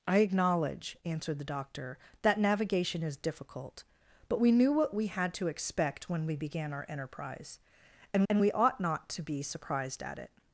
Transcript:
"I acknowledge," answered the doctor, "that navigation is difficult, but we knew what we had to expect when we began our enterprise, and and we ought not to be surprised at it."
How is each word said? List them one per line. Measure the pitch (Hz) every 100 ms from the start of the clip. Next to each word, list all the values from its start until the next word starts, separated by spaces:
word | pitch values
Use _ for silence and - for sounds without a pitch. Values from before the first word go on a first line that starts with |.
| -
"I | 190
acknowledge," | 208 190 180 175 147 - - -
answered | 170 160 - 147
the |
doctor, | 143 143 135 - 131 131 - _
"that | 214 208
navigation | 202 202 214 185 180 170
is | 160
difficult, | 139 165 - - 127 139 - - _ _ _ _
but | -
we | 240
knew | 240 262
what | 294 302
we | 202
had | 214 - 180
to | - 175
expect | - - - 151 - -
when | 170
we | 156
began | 147 147 165 151
our | 143 -
enterprise, | 147 135 - 143 135 143 - _ _ _ _ -
and | 196 196
and | 208
we | 202
ought | - 247 -
not | 175 156 -
to | -
be | 156 143
surprised | 139 - - 139 131 -
at | 131 135
it." | 123 _ _